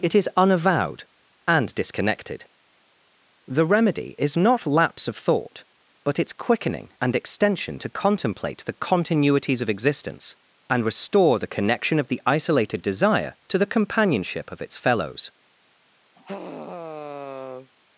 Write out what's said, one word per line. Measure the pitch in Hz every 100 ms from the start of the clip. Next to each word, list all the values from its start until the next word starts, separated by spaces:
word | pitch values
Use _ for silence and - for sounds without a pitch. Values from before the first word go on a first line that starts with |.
It | 170
is | 208 -
unavowed | - 190 185 185 156 80 64 - _ _ _ -
and | 165 107
disconnected. | - - - 101 101 - - - _ _ _ _ _ _ _ _ _ -
The | 135 160
remedy | 208 220 - 64 -
is | 143
not | 165 202 254
lapse | - 147 165 - -
of |
thought, | - - 127 - - - _ _ _
but | 143 143
its | -
quickening | - - 233 - 76 50 _
and | 127
extension | 117 - - 208 190 - 69
to | 123
contemplate | - 196 208 110 95 76 67
the | -
continuities | - - 180 165 156 143 143 - 123
of | 110
existence, | 101 123 143 - - - - _ _ -
and | 123
restore | 110 - - 202 170 110
the | 92
connection | - 101 117 - 156
of | 131
the | 127
isolated | - 151 - 143 107 101
desire | 101 95 202 160 69 - _
to | 180
the | 196
companionship | 226 202 - 208 117 87 - -
of | 87
its | -
fellows. | - 135 117 76 60 - _ _ _ _ _ _ _ _ _ - 196 180 160 156 175 165 156 147 143 139 135 131 127 131 _ _